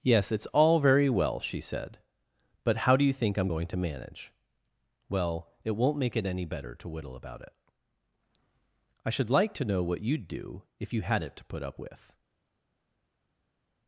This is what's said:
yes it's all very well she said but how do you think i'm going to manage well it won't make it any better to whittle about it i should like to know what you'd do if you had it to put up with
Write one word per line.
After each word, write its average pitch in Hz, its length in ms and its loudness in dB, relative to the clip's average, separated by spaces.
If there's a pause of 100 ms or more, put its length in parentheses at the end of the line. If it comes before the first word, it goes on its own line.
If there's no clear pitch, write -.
yes 113 300 4
it's 107 160 -2
all 160 320 4
very 139 300 6
well 76 300 2
she - 220 -6
said - 380 -8 (640)
but 113 220 0
how 131 120 6
do 143 80 4
you 139 80 2
think 104 240 0
i'm 98 120 0
going 85 220 -2
to 92 80 -6
manage 76 560 -6 (760)
well 85 420 -2 (140)
it 110 80 -2
won't 131 260 2
make 127 160 0
it 104 100 0
any 92 200 -2
better 69 320 -8
to - 120 -12
whittle 73 280 -8
about 62 240 -12
it - 120 -18 (1500)
i 117 60 0
should 113 200 -2
like 190 240 2
to 127 100 -4
know 95 180 2
what 87 200 0
you'd 117 260 -2
do 69 340 -10 (160)
if - 160 -6
you 113 80 -2
had 98 220 0
it 73 140 -8
to - 80 -20
put 78 180 -8
up 69 180 -8
with - 380 -16 (1700)